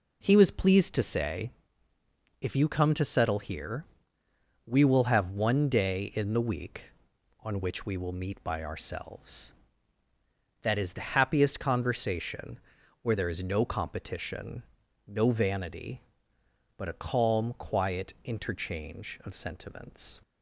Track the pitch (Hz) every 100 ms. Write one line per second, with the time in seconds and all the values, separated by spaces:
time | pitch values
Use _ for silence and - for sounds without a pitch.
0 | _ _ - 208 190 - 190 190 - -
1 | - - 76 85 113 - _ _ _ _
2 | _ _ _ _ 131 135 151 - 151 151
3 | 147 - 113 104 - 82 73 120 - _
4 | _ _ _ _ _ _ - 127 143 131
5 | 117 113 92 101 110 139 147 120 95 95
6 | 101 110 104 113 117 80 82 - - _
7 | _ _ _ _ 110 98 92 - - 95
8 | 90 92 92 98 - 80 78 78 - -
9 | - - - - - _ _ _ _ _
10 | _ _ _ _ _ _ 110 104 95 -
11 | - 139 131 147 139 - 139 123 120 120
12 | 110 87 - - - - _ _ _ _
13 | 117 107 87 82 92 101 113 - 80 -
14 | - 90 - - - - - _ _ _
15 | - 104 117 113 98 98 85 87 82 131
16 | _ _ _ _ _ _ _ - 92 -
17 | - 127 113 110 113 - - 104 95 90
18 | 95 - - 110 - 90 - 82 78 82
19 | - - - - - 90 - - - -
20 | - - _ _